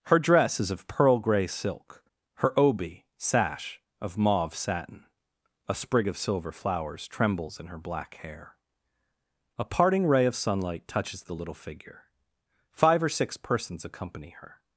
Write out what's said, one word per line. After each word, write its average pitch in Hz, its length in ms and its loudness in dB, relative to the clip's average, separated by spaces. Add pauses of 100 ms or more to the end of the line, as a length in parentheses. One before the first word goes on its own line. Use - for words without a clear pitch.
Her 170 140 6
dress 156 400 4
is 98 120 -2
of 90 160 -6
pearl 131 320 4
gray 104 280 2
silk, - 560 -8 (340)
her 135 220 2
obi 110 480 0 (120)
(sash) - 640 -2 (180)
of 92 180 -8
mauve 101 380 2
satin; - 480 -6 (640)
a - 80 -2
sprig 113 320 0
of 90 100 -4
silver 82 360 -4
flowers 82 520 -6
trembles 87 540 -2
in 82 80 -14
her 85 100 -14
black 80 380 -8
hair; - 420 -16 (1000)
a - 80 -4
parting 185 420 2
ray 131 180 6
of 120 120 0
sunlight 92 500 -2
touches - 360 -4
the 87 120 -8
little 82 180 -8
figure; - 600 -16 (580)
five 160 320 4
or 160 60 -2
six - 280 -4
persons - 480 -6
accompany 87 460 -12
her. - 300 -20 (160)